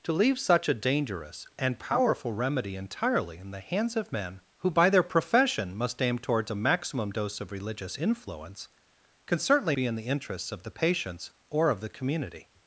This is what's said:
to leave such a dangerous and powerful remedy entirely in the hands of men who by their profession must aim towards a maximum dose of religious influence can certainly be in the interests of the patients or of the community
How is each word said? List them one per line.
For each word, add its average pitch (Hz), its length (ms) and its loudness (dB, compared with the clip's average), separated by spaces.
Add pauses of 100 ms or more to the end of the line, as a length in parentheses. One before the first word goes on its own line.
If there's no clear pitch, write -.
to 165 100 -2
leave 240 260 4
such 170 280 4
a 151 60 2
dangerous 110 720 -2 (120)
and 127 200 0
powerful 226 540 2
remedy 113 420 -2
entirely 95 640 -2
in 95 140 -10
the 98 80 -8
hands 214 360 -2
of 214 160 -4
men 95 300 -4 (160)
who 185 140 0
by 170 180 6
their 190 140 6
profession 160 720 2
must 120 260 -2
aim 123 180 2
towards 113 300 0
a 110 60 -2
maximum 117 560 0
dose 104 280 -2
of 95 120 -8
religious 101 460 -6
influence 98 720 -4 (580)
can 170 140 0
certainly 233 360 2
be 131 120 2
in 113 80 0
the 110 120 -6
interests 123 460 -4
of 95 100 -10
the 110 80 -10
patients 160 640 -2 (160)
or 151 220 2
of 98 100 0
the 107 80 -6
community 127 600 -4 (180)